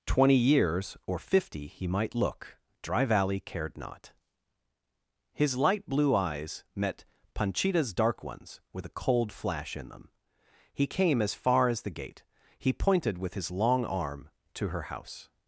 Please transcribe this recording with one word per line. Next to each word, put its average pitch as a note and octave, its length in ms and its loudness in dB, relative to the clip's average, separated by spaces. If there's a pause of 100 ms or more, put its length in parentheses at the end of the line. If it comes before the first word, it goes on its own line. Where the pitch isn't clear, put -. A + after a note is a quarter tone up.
Twenty C3+ 300 4
years A#2 600 2 (100)
or F2 120 -2
fifty D#2 480 -2
he - 200 -6
might G2 280 -2
look; - 440 -4 (220)
Dry F#2+ 240 0
Valley G2 340 2
cared D#2+ 380 -8
not. - 360 -14 (1200)
His C#3 220 2
light E3 320 0
blue C#3 260 4
eyes E2 500 0 (120)
met G2 300 -2 (280)
Panchita's B2+ 600 0
dark G#2 320 0
ones - 380 -12 (120)
with F#2 120 -8
a - 40 -10
cold A#2+ 420 0
flash D#2+ 460 -4
in B1+ 120 -8
them. G1+ 200 -18 (640)
He C#3 140 0
came D#3+ 340 2
as G2+ 140 0
far B2+ 340 2
as A#2 140 -2
the G2+ 80 -4
gate. C#2+ 320 -12 (340)
He C3 160 0
pointed E3+ 440 2
with F2+ 180 -4
his F#2 160 -6
long A#2 340 2
arm D2 440 -4 (260)
to G2+ 140 -2
her D#2+ 140 -4
house. - 460 -12 (180)